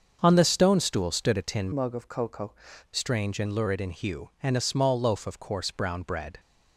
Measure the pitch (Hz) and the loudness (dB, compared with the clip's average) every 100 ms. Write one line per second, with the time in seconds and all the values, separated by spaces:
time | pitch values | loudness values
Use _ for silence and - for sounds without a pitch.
0 | _ _ 175 175 170 - 185 190 - 110 | _ _ 6 8 6 6 4 4 2 0
1 | 87 - - 98 - 110 95 143 127 120 | -2 0 0 0 -2 -4 -4 -2 -4 -6
2 | - - 113 - 104 _ - - _ - | -8 -6 -6 -6 -12 _ -20 -20 _ -8
3 | - 117 101 98 104 104 110 98 95 90 | -2 -2 -2 -2 -2 -2 0 -2 -4 -4
4 | 110 76 - _ 139 123 - 135 135 123 | -6 -6 -10 _ -2 0 0 0 2 2
5 | 120 101 - - - 98 - - 95 87 | 0 -2 -6 -12 -8 -6 -6 -4 -4 -4
6 | 82 82 73 - _ _ _ | -6 -6 -8 -16 _ _ _